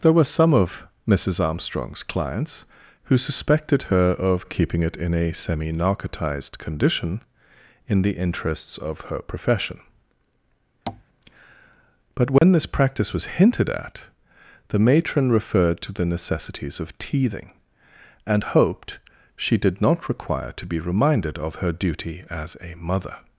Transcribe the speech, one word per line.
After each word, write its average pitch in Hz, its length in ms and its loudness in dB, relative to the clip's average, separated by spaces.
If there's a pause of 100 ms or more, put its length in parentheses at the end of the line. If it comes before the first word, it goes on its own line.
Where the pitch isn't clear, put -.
There 160 120 6
were 165 100 6
some 160 280 4
of 101 360 2 (180)
Missus 95 340 2
Armstrong's 80 600 -4
clients 80 640 -4 (380)
who 127 160 2
suspected - 640 0
her 90 320 4
of 92 340 0
keeping 85 320 0
it 80 160 -2
in 85 160 -2
a 85 180 0
semi 80 400 -4
narcotized 82 880 -4
condition 85 640 -2 (640)
in 101 160 2
the 98 160 2
interests 85 600 -4
of 78 220 -8 (100)
her 78 80 -4
profession; - 600 -4 (2250)
but 127 160 2
when 156 220 6
this 165 160 2
practice - 440 -2
was - 280 -4
hinted 196 300 4
at - 400 -10 (580)
the 104 100 -2
matron 131 540 2
referred 90 500 2
to - 100 -8
the 92 140 -4
necessities - 760 -4
of - 200 -8
teething, - 520 -2 (760)
and 107 260 0
hoped - 460 2 (360)
she - 220 0
did 98 240 2
not 143 280 2
require 65 420 -4
to - 160 -12
be 85 100 -4
reminded 90 600 0
of 78 160 -6
her 87 160 -2
duty 82 580 -4
as 78 320 -8
a 85 140 -12
mother. 87 400 -4 (220)